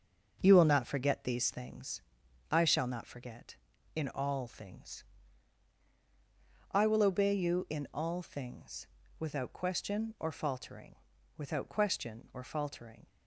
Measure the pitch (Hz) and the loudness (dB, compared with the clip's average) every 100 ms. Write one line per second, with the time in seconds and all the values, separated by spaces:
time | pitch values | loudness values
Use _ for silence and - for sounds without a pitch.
0 | _ _ _ _ 185 185 160 139 123 139 | _ _ _ _ 8 10 10 4 2 -2
1 | 139 - - 120 - - 127 123 131 - | 0 -2 -2 -2 -2 -6 -10 -12 -10 -12
2 | _ _ _ - _ 160 165 - 127 123 | _ _ _ -20 _ 2 4 2 0 -4
3 | - 123 123 113 - - _ _ _ 160 | -8 -14 -12 -14 -18 -20 _ _ _ -4
4 | 143 - 143 139 123 - 98 95 - - | -4 -2 -2 -2 -4 -10 -14 -14 -14 -16
5 | - - - - _ _ _ _ _ _ | -16 -20 -20 -20 _ _ _ _ _ _
6 | _ _ _ _ - - - - 214 214 | _ _ _ _ -20 -20 -2 2 4 6
7 | 202 185 202 202 175 180 - 151 143 - | 4 4 2 4 2 2 0 -4 -4 -4
8 | 165 175 175 - 123 120 - - - - | -2 -4 -6 -8 -6 -10 -14 -14 -14 -20
9 | - - 160 143 127 - 185 180 - 208 | -20 -8 -4 -4 -4 -4 -4 -2 -2 -2
10 | 226 - 160 - 151 127 - 107 135 - | -4 -4 -6 -2 -4 -4 -8 -14 -16 -20
11 | _ _ _ - 143 151 - - 208 - | _ _ _ -12 -4 -4 -2 0 0 0
12 | 120 110 - 123 127 156 147 - 117 110 | -6 -10 -12 -12 -6 -4 -4 -6 -16 -18
13 | - _ | -20 _